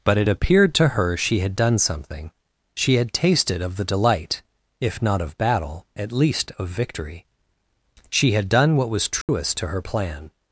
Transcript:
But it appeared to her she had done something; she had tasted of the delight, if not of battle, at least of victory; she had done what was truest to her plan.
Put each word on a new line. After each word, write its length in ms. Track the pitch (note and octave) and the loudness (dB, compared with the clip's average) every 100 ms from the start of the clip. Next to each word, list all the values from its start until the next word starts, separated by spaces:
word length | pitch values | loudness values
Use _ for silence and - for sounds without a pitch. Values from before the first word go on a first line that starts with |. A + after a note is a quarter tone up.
But 140 | - G2+ | 2 2
it 120 | G#2 | 2
appeared 460 | G2 - F#3 G3 - | 2 4 4 4 4
to 140 | D#3+ | 2
her 260 | G#2+ F2+ E2+ | 2 0 0
she 240 | - A2 | 0 0
had 140 | F#2+ | 0
done 240 | F#2+ A#2 A2+ | 0 2 2
something; 540 | - D#2 - D2 D#2 _ _ _ _ | 0 -4 -8 -12 -12 _ _ _ _
she 200 | - - | -4 2
had 180 | B2 A#2+ | 2 0
tasted 500 | - F3 F3+ - F2 | 0 2 2 0 -2
of 140 | F2+ F#2 | -4 -4
the 80 | |
delight, 580 | G2 G2 A2+ F#2+ D#2+ - _ _ _ _ | -2 2 2 2 -2 -10 _ _ _ _
if 220 | B2+ - | -4 0
not 180 | A2+ G2 | 0 0
of 160 | D#2+ - | -2 -2
battle, 500 | A2+ A2+ D#2 E2 _ | 0 0 -2 -12 _
at 180 | - G2+ | -10 -6
least 400 | A#2+ D3+ - - - | 0 0 0 -6 -6
of 120 | F2+ | -6
victory; 560 | F2 F2 - D#2 E2 _ _ _ _ _ _ _ _ _ | -4 -6 -6 -10 -12 _ _ _ _ _ _ _ _ _
she 220 | - C3+ | 0 2
had 180 | G#2 G2 | 2 2
done 280 | A#2+ D3+ D3+ | 4 4 2
what 140 | A#2+ | 0
was 180 | G#2+ - | -2 -2
truest 480 | - - G2 D2+ - | -4 -2 -4 -4 -6
to 100 | E2 | -4
her 160 | F2+ | -6
plan. 480 | - A2 F#2 D2+ D#2 _ _ | -4 -4 -4 -6 -14 _ _